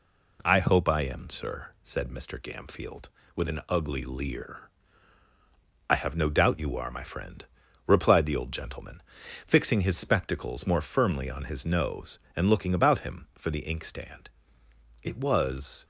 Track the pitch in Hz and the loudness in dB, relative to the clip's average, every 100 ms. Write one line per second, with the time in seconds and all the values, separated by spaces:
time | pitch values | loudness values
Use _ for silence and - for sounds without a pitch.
0 | _ _ _ _ 87 95 85 92 85 78 | _ _ _ _ 2 4 6 4 4 2
1 | 67 69 - - 55 - - _ - - | -2 -6 -10 -8 -6 -8 -12 _ -6 -4
2 | 64 64 - 60 60 55 - - - - | -4 -6 -8 -8 -10 -12 -12 -10 -10 -12
3 | - _ _ - 82 76 - 90 76 69 | -18 _ _ -4 -2 -4 -2 -2 0 -4
4 | 62 64 69 58 - - - _ _ _ | -4 -4 -4 -6 -10 -14 -20 _ _ _
5 | _ _ _ _ _ _ _ _ - 65 | _ _ _ _ _ _ _ _ 2 2
6 | 73 78 78 78 95 - 76 62 60 62 | 2 0 2 4 4 2 -4 -4 -6 -10
7 | 65 - 50 50 - _ _ _ - 95 | -10 -10 -12 -16 -20 _ _ _ 4 6
8 | - 92 76 67 64 - 69 - 50 - | 8 6 6 0 -2 -8 -8 -10 -12 -16
9 | _ - - - - 156 - 110 92 87 | _ -20 -16 -16 2 4 4 2 2 0
10 | - 104 - 85 58 62 - 85 - - | 2 0 2 -4 -4 -4 2 0 2 2
11 | 113 71 65 67 67 71 80 87 58 50 | 2 0 -4 -6 -6 -6 0 0 0 -4
12 | - - _ - 95 107 92 90 139 139 | -12 -18 _ 0 4 4 2 4 4 4
13 | - - - - 82 78 - 80 - - | -2 -10 -16 -8 -4 -4 -4 -6 -6 -10
14 | - 73 - _ _ _ _ _ _ - | -14 -16 -20 _ _ _ _ _ _ -10
15 | - 110 139 104 67 67 69 - | -8 -4 0 2 2 -4 -8 -12